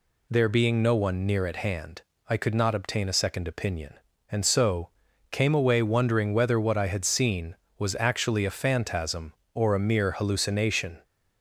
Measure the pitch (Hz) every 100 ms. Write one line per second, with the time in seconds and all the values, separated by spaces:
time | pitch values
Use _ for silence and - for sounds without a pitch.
0 | _ _ _ 120 113 117 117 117 113 120
1 | 98 92 95 101 90 82 107 85 80 82
2 | _ _ - 117 123 113 113 107 - 110
3 | 95 - 98 - 82 - 104 85 71 -
4 | _ _ _ 104 - - 113 87 87 _
5 | _ _ _ - 135 151 127 120 110 117
6 | 123 113 104 104 120 117 110 104 98 98
7 | - - 127 92 82 - _ _ 101 -
8 | 117 123 - 107 98 - 135 131 110 87
9 | 82 85 80 _ _ 120 110 101 101 113
10 | 98 - 101 98 - 101 110 - 90 82
11 | _ _ _ _